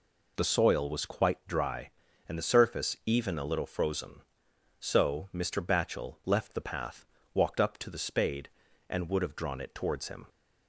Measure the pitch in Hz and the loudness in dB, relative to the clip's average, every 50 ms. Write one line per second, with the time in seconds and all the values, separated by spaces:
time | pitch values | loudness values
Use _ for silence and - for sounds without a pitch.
0 | _ _ _ _ _ _ _ - 87 - - - 113 110 90 76 73 71 73 73 | _ _ _ _ _ _ _ -2 0 2 4 6 6 6 6 4 2 -2 -4 -4
1 | - - - - 95 92 92 _ _ - 87 80 73 67 62 62 64 - _ _ | -6 -8 0 2 2 2 2 _ _ -2 0 0 0 0 -4 -6 -10 -14 _ _
2 | _ _ _ _ _ - 85 82 - - - 120 117 110 - 73 65 - - _ | _ _ _ _ _ -8 -6 -6 -2 4 6 6 6 6 2 -4 -4 -4 -6 _
3 | _ 113 113 120 110 104 85 76 71 73 80 78 73 - - - 82 78 76 - | _ 0 0 0 0 -2 -4 -2 -2 -2 -2 -2 -2 -4 -2 -2 0 0 -2 -4
4 | - - - - - _ _ _ _ _ _ _ _ _ _ _ - - - 113 | -8 -10 -16 -20 -20 _ _ _ _ _ _ _ _ _ _ _ -10 2 2 4
5 | 85 73 71 78 92 - - 87 90 - - 98 90 90 92 87 82 - - - | 4 4 0 -4 -6 -6 -4 -4 -4 -2 -2 -4 0 2 0 0 0 -2 -6 -8
6 | 62 64 - _ _ 95 98 110 - - _ 90 - - - 71 60 57 - - | -8 -8 -10 _ _ 0 0 0 0 -4 _ -8 -8 -6 -6 -6 -6 -8 -10 -16
7 | _ _ _ _ _ _ _ 98 90 85 - - 104 104 _ - - - 90 85 | _ _ _ _ _ _ _ 2 2 2 2 0 0 0 _ -10 -12 -10 -8 -8
8 | - - _ - 104 85 71 71 - - _ _ _ _ _ _ _ _ - 92 | -8 -4 _ 0 0 0 -2 -6 -10 -12 _ _ _ _ _ _ _ _ -4 -4
9 | 90 82 95 95 87 78 73 - 82 71 67 67 69 - _ - 92 87 76 69 | -2 0 0 0 0 -2 -6 -6 -6 -6 -4 -6 -8 -10 _ -4 -2 -2 -2 -2
10 | - - - 50 50 - _ _ _ _ _ _ _ | -6 -10 -10 -12 -14 -18 _ _ _ _ _ _ _